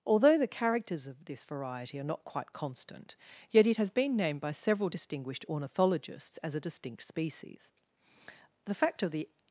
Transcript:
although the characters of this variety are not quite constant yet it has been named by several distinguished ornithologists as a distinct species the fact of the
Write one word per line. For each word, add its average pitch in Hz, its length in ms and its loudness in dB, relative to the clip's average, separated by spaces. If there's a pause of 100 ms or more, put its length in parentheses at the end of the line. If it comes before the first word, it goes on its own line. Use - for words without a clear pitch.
although 269 340 8
the 262 80 2
characters 226 580 -2
of 139 200 -14
this 139 180 -10
variety 131 560 -8
are 143 100 -4
not - 160 -4
quite - 280 -8
constant - 640 -10 (360)
yet 220 160 10
it 226 100 4
has 208 140 0
been 269 240 2
named 156 260 0
by 151 100 -2
several 202 380 0
distinguished 139 580 -6
ornithologists 160 920 0
as 151 160 -6
a 156 60 -2
distinct 139 440 -8
species - 680 -8 (920)
the 202 100 -4
fact - 280 0
of 170 80 0
the 156 180 -4 (220)